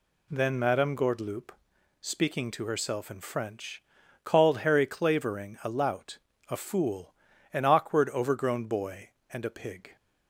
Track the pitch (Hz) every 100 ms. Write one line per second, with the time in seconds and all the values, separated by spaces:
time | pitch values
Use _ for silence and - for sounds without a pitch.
0 | _ _ _ 135 135 131 120 123 143 139
1 | 127 117 104 104 - - _ _ _ _
2 | - - 151 151 120 107 110 110 - 104
3 | - 101 - 147 107 110 - - _ _
4 | _ _ - 165 160 143 156 147 135 -
5 | 165 156 123 101 101 113 113 120 139 90
6 | - - _ _ _ 120 - 196 139 98
7 | 87 _ _ _ _ - 135 156 - 156
8 | 135 131 127 127 131 120 110 110 95 95
9 | - _ _ 127 113 - 113 92 - -
10 | _ _